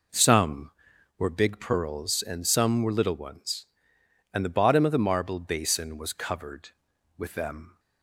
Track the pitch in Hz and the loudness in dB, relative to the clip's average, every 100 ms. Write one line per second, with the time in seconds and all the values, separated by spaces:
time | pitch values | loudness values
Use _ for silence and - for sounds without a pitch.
0 | _ - - 113 85 69 76 _ _ _ | _ 2 6 6 4 -4 -12 _ _ _
1 | _ _ 92 85 104 104 - 104 78 73 | _ _ -4 0 -2 -2 -2 -2 0 -6
2 | 82 - - 87 85 - 113 117 113 107 | -4 -4 -4 -4 0 2 4 2 0 0
3 | 98 78 71 71 - - - _ _ _ | 0 -2 -8 -12 -8 -8 -10 _ _ _
4 | _ _ _ 104 92 85 107 147 151 147 | _ _ _ -4 0 4 4 6 4 2
5 | 101 92 90 92 87 80 80 - 80 78 | 2 0 -2 -8 -4 -4 -2 -4 -4 -8
6 | 78 - - 85 73 71 - _ _ _ | -10 -8 -6 -6 -8 -14 -18 _ _ _
7 | _ - 104 - 78 76 82 _ _ _ | _ -12 -8 -6 -6 -8 -16 _ _ _